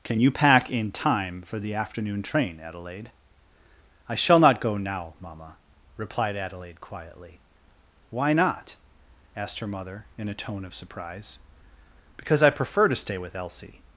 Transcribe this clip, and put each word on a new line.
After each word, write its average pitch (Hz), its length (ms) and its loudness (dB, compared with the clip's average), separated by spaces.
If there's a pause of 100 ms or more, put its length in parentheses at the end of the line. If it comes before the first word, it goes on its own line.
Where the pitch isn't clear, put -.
Can 113 180 0
you 123 120 8
pack 139 380 6
in 110 220 -2
time 92 500 -2
for 107 180 -8
the 107 140 -4
afternoon 104 480 -4
train, 95 380 -2
Adelaide?" 87 520 -12 (960)
"I 117 80 -4
shall 170 240 6
not 143 200 8
go 104 180 0
now, 95 420 -6
mamma," 80 360 -16 (400)
replied 107 400 -2
Adelaide 90 440 -8
quietly. 85 640 -16 (680)
"Why 139 240 0
not?" 165 420 0 (600)
asked 104 240 -6
her 110 80 -6
mother 98 380 -8 (120)
in 104 120 -6
a 101 40 -6
tone 98 300 -8
of 87 100 -10
surprise. 92 680 -12 (760)
"Because 151 260 2
I 147 80 10
prefer 190 380 2
to 131 80 2
stay 98 220 -4
with 90 180 -10
Elsie." 87 460 -10 (140)